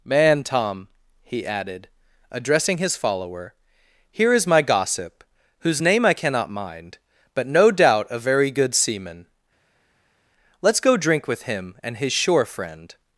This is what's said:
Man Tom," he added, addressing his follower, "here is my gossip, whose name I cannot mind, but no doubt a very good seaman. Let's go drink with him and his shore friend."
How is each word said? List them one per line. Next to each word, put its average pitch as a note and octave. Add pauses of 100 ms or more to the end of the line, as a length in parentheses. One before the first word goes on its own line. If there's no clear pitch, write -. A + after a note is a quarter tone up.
Man D3
Tom," G2+ (360)
he A#2+
added, F#2+ (440)
addressing D3
his F3
follower, F2+ (580)
"here A#3
is G#3+
my E3
gossip, F#2+ (360)
whose D#3
name G3+
I F3+
cannot B2+
mind, F2 (360)
but B2
no F3
doubt C3+
a A#2+
very C3+
good B2+
seaman. F2+ (1400)
Let's G#3+
go C4
drink D#3
with B2
him F#2
and A#2
his C3
shore D#3
friend." E2 (240)